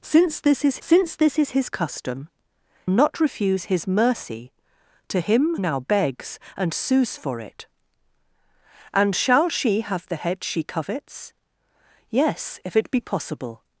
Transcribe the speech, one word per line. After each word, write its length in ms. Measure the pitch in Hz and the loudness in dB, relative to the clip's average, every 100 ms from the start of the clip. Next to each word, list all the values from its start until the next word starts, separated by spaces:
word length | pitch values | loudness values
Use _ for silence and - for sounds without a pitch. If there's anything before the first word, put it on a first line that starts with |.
Since 400 | - 311 349 - | 4 4 4 2
this 240 | 285 285 | 2 4
is 120 | 285 - | 2 -2
since 380 | - 339 349 - | 4 4 4 2
this 220 | 302 - | 2 2
is 120 | 294 | 0
his 200 | 269 254 | 0 -2
custom, 600 | - 165 - - 127 151 _ _ _ _ _ - | -4 -4 -4 -6 -8 -10 _ _ _ _ _ 0
not 320 | 190 294 - | 2 2 2
refuse 440 | 311 - 196 190 | -2 0 0 0
his 220 | - 180 - | 0 -2 0
mercy 640 | 190 240 233 - 113 123 _ _ _ _ _ _ | 2 2 0 -6 -10 -12 _ _ _ _ _ _
to 120 | 185 | -4
him 380 | 170 233 311 | 2 2 2
now 240 | 330 180 135 | 0 -2 -4
begs 600 | 127 208 151 131 - - - - | 0 0 0 -4 -10 -12 -14 -4
and 160 | 175 | -4
sues 440 | - - 262 247 - | -2 0 2 0 -4
for 220 | 147 117 | -6 -6
it. 280 | 110 - - _ _ _ _ _ _ _ _ _ _ - - | -10 -14 -20 _ _ _ _ _ _ _ _ _ _ -20 -4
And 220 | - 202 | 0 2
shall 340 | 190 - 247 226 | 0 2 4 2
she 320 | - 247 202 | 0 0 0
have 260 | 208 185 - | -2 -6 -4
the 100 | |
head 300 | 160 170 185 | -4 -4 -4
she 180 | - 170 | -4 -6
covets? 680 | - 170 156 247 - - - _ _ _ _ _ _ _ _ | -4 -6 -4 -8 -8 -14 -14 _ _ _ _ _ _ _ _
Yes, 520 | 220 302 165 - - | 0 2 0 -6 -6
if 120 | 180 220 | 0 0
it 140 | - | 0
be 100 | 247 | -4
possible. 640 | - 170 - 151 123 113 _ _ | -2 -4 -4 -6 -8 -10 _ _